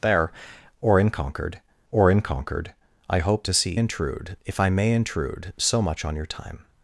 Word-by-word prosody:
There, - - +3 0.5
or 105 -4 +6
in 105 +3 +4
Concord - - -6 0.3
or 100 -4 +6
in 105 +3 +4
Concord, - - -6 0.4
I 90 - +2
hope 105 +5 0
to 95 - -2
see 90 +1 +4
intrude; 115 -1 -3
if - - -8
I 95 0 +4
may 100 +5 +2
intrude 115 -1 -2
so 115 - +3
much 85 -5 -2
on 75 0 -4
your 75 0 -7
time. - - -11
100 Hz, 185 wpm, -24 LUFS, 90-110 Hz, 0.5 s, or